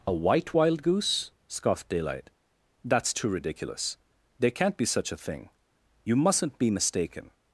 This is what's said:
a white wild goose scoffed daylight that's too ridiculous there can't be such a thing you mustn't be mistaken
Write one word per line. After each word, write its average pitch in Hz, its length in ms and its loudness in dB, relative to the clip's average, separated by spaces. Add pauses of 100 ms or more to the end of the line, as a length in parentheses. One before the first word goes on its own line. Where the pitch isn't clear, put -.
a 95 60 0
white 90 420 2
wild 160 280 4
goose - 500 0 (160)
scoffed - 400 -2
daylight 76 420 -4 (540)
that's 123 300 2
too - 140 -2
ridiculous - 720 -4 (400)
there 123 120 2
can't - 280 -2
be 120 80 0
such - 260 -2
a - 60 -8
thing 73 320 -8 (540)
you 117 120 0
mustn't 165 420 2
be 117 120 2
mistaken - 640 -2 (220)